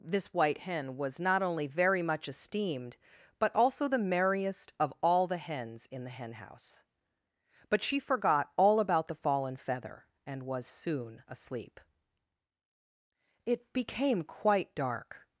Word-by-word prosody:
This 190 +3 -2
white 155 -4 +3
hen 150 -8 -6
was 140 0 -5
not 185 +2 +3
only 165 -5 -1
very 180 +6 +3
much 155 -2 -2
esteemed, 140 - -5 0.4
but 215 -1 +1
also 260 +6 +4
the 265 -2 +2
merriest 195 0 0
of 150 -3 +1
all 180 +2 +5
the 180 0 -2
hens 120 -9 -8
in 130 -1 -10
the 125 - -10
hen 125 -2 -11
house. 110 -4 -12 0.9
But 210 -1 +2
she 280 +6 +2
forgot 255 - +2
all 205 +4 +7
about 175 -7 +2
the 165 - -6
fallen 140 -3 -1
feather, 130 -1 -7 0.2
and 135 -2 -9
was 130 -1 -5
soon 125 -8 -5
asleep. - - -10 1.7
It 240 0 -2
became 250 -4 0
quite 200 +3 +1
dark. 125 -6 -5
170 Hz, 145 wpm, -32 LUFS, 135-195 Hz, 1.7 s, all